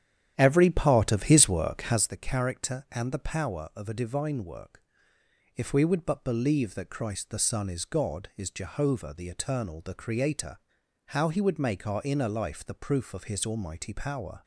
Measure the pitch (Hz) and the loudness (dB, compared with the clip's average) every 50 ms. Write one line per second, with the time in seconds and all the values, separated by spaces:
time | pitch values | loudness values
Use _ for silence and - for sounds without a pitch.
0 | _ _ _ _ _ _ _ - 135 139 143 175 180 185 160 - - 151 131 113 | _ _ _ _ _ _ _ 6 6 8 10 8 8 8 6 4 6 8 8 8
1 | - - 110 98 - - 156 151 - - 92 80 80 73 - - - - 120 107 | 6 6 2 0 6 8 10 10 10 8 6 0 0 -2 -4 -6 -2 0 2 2
2 | - - - - - - 131 127 123 127 123 _ - - 127 131 - _ - 120 | 2 0 -2 -8 -4 -2 -2 0 0 -2 -4 _ -8 -8 -8 -8 -10 _ -6 -6
3 | 117 127 135 135 _ - - 160 156 127 92 80 78 82 _ 104 104 107 110 107 | -4 -4 -4 -6 _ -4 -4 -2 -4 -4 -6 -8 -10 -12 _ -12 -10 -8 -4 -4
4 | 123 110 127 143 151 156 147 127 98 85 65 55 50 - - - _ _ _ _ | -4 -4 -2 -4 -2 -2 -4 -4 -6 -8 -12 -14 -14 -16 -20 -20 _ _ _ _
5 | _ _ _ _ _ _ _ _ _ _ _ - 120 - - 139 151 165 196 170 | _ _ _ _ _ _ _ _ _ _ _ -8 -4 0 2 4 4 4 2 0
6 | - - 139 - _ 131 117 117 120 143 151 147 123 95 - 101 90 - - - | 0 -4 -6 -4 _ -4 -2 0 2 2 2 2 0 -2 -6 -10 -10 -10 -8 -8
7 | 117 110 98 - - _ - 101 - - - 107 101 98 87 85 - _ - 156 | -6 -6 -6 -8 -8 _ -4 -2 -2 0 0 -2 -4 -6 -6 -8 -8 _ -2 -2
8 | 135 90 73 85 101 - _ - 98 90 _ - 92 78 - - 147 143 135 - | -2 -2 -6 -8 -12 -14 _ -10 -10 -10 _ -10 -12 -8 -4 -2 0 0 0 -2
9 | - 71 73 80 90 87 85 - - - 135 123 113 90 78 82 - 95 90 - | -4 -12 -12 -10 -12 -12 -8 -6 -4 -4 -2 -4 -4 -6 -10 -10 -10 -12 -12 -10
10 | - - 113 117 131 156 147 - - 76 - - _ _ _ _ _ _ _ _ | -6 -4 -2 -2 -2 -2 -2 -4 -8 -10 -12 -16 _ _ _ _ _ _ _ _
11 | _ - - 143 156 165 156 202 202 196 165 151 139 123 101 87 - 107 101 107 | _ -6 -2 -2 0 0 0 0 0 0 0 0 -2 -2 -2 -4 -4 -4 -4 -4
12 | - 143 139 147 131 104 104 113 104 78 82 - - - - _ - - 143 135 | -2 -2 -2 -2 -2 -2 -2 -4 -4 -6 -6 -10 -14 -14 -14 _ -4 -2 -2 -2
13 | - - - 92 - - 104 92 - 110 110 113 98 80 80 - - - 101 - | -2 -6 -12 -12 -10 -8 -6 -6 -4 -4 -4 -6 -6 -8 -8 -10 -10 -10 -8 -8
14 | - - 143 135 98 78 - - _ | -6 -6 -8 -8 -10 -10 -12 -14 _